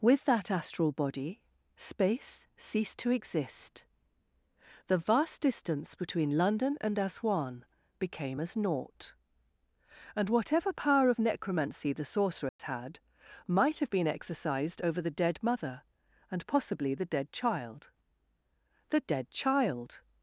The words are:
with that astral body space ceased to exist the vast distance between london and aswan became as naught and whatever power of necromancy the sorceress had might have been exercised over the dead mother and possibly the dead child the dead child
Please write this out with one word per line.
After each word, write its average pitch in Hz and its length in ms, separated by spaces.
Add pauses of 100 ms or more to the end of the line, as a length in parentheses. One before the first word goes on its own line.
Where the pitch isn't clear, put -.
with 247 240
that 226 240
astral 170 420
body 139 520 (320)
space - 800
ceased - 440
to 240 120
exist - 720 (1000)
the 185 100
vast 240 440
distance 160 560
between 151 400
london 214 420
and 214 180
aswan 180 680 (340)
became 139 420
as 170 160
naught 170 600 (1000)
and 202 140
whatever 285 420
power 277 380
of 240 100
necromancy 160 760
the 143 120
sorceress - 640
had 123 300 (480)
might 214 320
have 262 100
been 180 180
exercised 151 760
over 170 180
the 160 140
dead 170 300
mother 156 400 (440)
and 175 200
possibly 147 480
the - 100
dead 139 240
child 143 640 (960)
the 302 140
dead 135 280
child 190 720 (220)